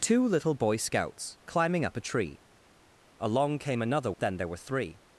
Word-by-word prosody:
Two 245 +2 +6
little 160 -6 +2
Boy 110 -4 +2
Scouts 110 - -2
climbing 170 -2 +2
up - - -4
a - - -4
tree; - - -2 0.8
Along 140 +7 +2
came 130 -4 -1
another 120 -1 +1
then 95 - 0
there 90 -1 -3
were 85 - -7
three. 125 - -4
135 Hz, 175 wpm, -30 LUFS, 110-160 Hz, 0.8 s, Two